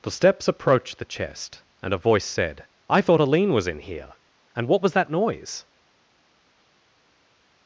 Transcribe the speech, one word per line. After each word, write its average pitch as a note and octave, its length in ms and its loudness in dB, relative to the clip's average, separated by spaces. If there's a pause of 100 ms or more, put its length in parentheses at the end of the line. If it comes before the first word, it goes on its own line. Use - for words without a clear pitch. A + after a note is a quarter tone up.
The G#2+ 80 -6
steps - 360 2
approached - 500 0
the - 80 -10
chest - 580 -12 (180)
and F#2+ 120 -4
a G2 40 -2
voice G#2+ 280 2
said, E2 400 -6 (240)
"I F3 120 4
thought E3+ 200 4
Aline D#3 340 2
was G2 140 2
in D#2+ 120 -6
here; F2 340 -14 (420)
and A#2 120 -4
what F3+ 140 2
was F#3 120 0
that F3+ 180 0
noise?" - 540 -6 (2000)